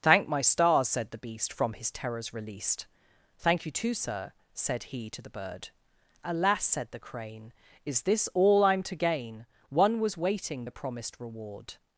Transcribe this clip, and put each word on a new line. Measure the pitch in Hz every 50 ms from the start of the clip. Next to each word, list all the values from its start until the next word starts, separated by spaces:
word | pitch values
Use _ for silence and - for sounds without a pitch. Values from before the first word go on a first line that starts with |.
Thank | - 160 165 196 -
my | - 151 143
stars!" | 131 - - - 170 170 160 139 127 -
said | - 127 113 -
the | - 110
beast, | - 117 113 110 - - -
from | - 135 117 113
his | - 117 -
terrors | - - - 127 120 117 113 - -
released," | 113 107 110 101 101 - - - - - _ _ _ _ _ _ _ _ _ _
Thank | _ - 170 180 165 -
you | 156
too, | - - - 233 240
sir," | - - - 107 98 95 - _ _ _ _ _
said | - - - 131 120 -
he | - - 123 113 110
to | - -
the | 117 110
bird( | - 107 98 95 92 98 - - _ _ _ _ _ _ _ _ _ _ -
Alas!" | 170 170 165 180 196 208 190 -
said | - - 151 120 -
the | - 117
crane," | - - - 120 113 110 110 110 110 113 _ _ _ _ - _ _
is | 147 131 123
this | - 185 214 214 - - _
all | 185 185 202 202 202 202
I'm | 196 190 190 185
to | - 185
gain, | 151 170 170 165 143 120 113 110 110 120 _ _ _ _ _
one | 135 151 190 214 233 226
was | 220 214 -
waiting | 165 165 185 214 196 - - 151 127 120
the | 120
promised | _ - - 135 120 120 113 - - _
reward." | 123 117 113 113 110 104 101 104 110 - - _ _ _ _